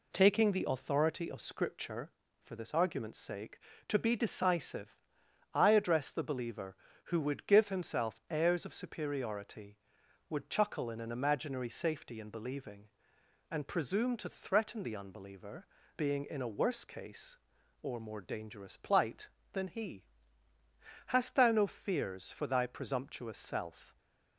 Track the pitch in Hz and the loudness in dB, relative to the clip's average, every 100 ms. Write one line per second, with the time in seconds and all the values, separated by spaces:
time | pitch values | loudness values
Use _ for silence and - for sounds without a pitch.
0 | _ - 196 202 220 185 185 131 - 143 | _ 6 6 8 2 2 0 -2 0 2
1 | 156 - 170 117 - - 180 - - 113 | 2 0 -8 -6 -10 -4 -4 -4 -6 -6
2 | 151 _ _ _ - 110 110 160 175 - | -8 _ _ _ -14 -10 -2 0 2 0
3 | 113 - - 101 110 - - - - - | -6 -8 -8 -8 -8 -14 -20 -20 0 2
4 | 147 202 147 - 185 175 - 110 101 _ | 2 0 0 2 2 2 -2 -6 -10 _
5 | _ _ _ _ _ 143 185 214 208 160 | _ _ _ _ _ 4 6 6 6 2
6 | - - 131 131 120 107 98 - - - | 2 -4 -2 -2 -2 -4 -8 -10 -20 -20
7 | - 170 147 143 - 202 214 190 170 139 | -2 0 2 -2 8 6 8 -4 -2 0
8 | 113 - _ 156 170 175 170 - - - | -2 -4 _ 2 2 2 -2 -8 -10 -6
9 | 151 143 117 104 101 - 101 101 _ _ | -4 -2 -2 -4 -8 -12 -14 -18 _ _
10 | _ _ _ 151 - - 208 - 120 113 | _ _ _ -6 -2 2 2 0 -4 -4
11 | 117 120 139 147 151 131 123 - 120 113 | -4 0 2 2 0 -4 -4 -2 -2 -2
12 | - 113 107 110 117 139 110 101 101 _ | -8 -10 -8 -8 -6 -6 -10 -14 -20 _
13 | _ _ _ _ _ 156 - 175 135 196 | _ _ _ _ _ -6 -2 -2 0 0
14 | 247 240 - - - 196 214 233 147 104 | 2 -2 -6 -12 2 2 2 -6 -4 -4
15 | 98 92 98 98 101 135 - _ _ - | -8 -10 -12 -10 -10 -12 -14 _ _ -2
16 | 147 143 143 147 123 104 196 240 - - | 0 0 -2 -4 -2 2 2 2 -6 -10
17 | 98 101 - - _ _ _ _ 143 120 | -10 -12 -14 -16 _ _ _ _ -6 -4
18 | 110 107 92 110 110 107 98 - - 196 | -6 -8 -6 -6 -6 -12 -12 -14 2 4
19 | 117 - - _ _ 190 190 226 208 98 | 4 -6 -20 _ _ -6 -4 -6 -8 -10
20 | _ _ _ _ _ _ _ _ - - | _ _ _ _ _ _ _ _ -20 -20
21 | - 254 240 - 240 220 202 - - 170 | 0 0 2 6 6 6 2 0 -2 0
22 | 104 92 - - 135 127 123 - 113 131 | 0 -4 -10 -6 0 2 0 -4 -2 -2
23 | 135 - 117 107 - 120 87 - - _ | -2 -8 -8 -8 -4 -4 -4 -10 -20 _
24 | _ _ _ | _ _ _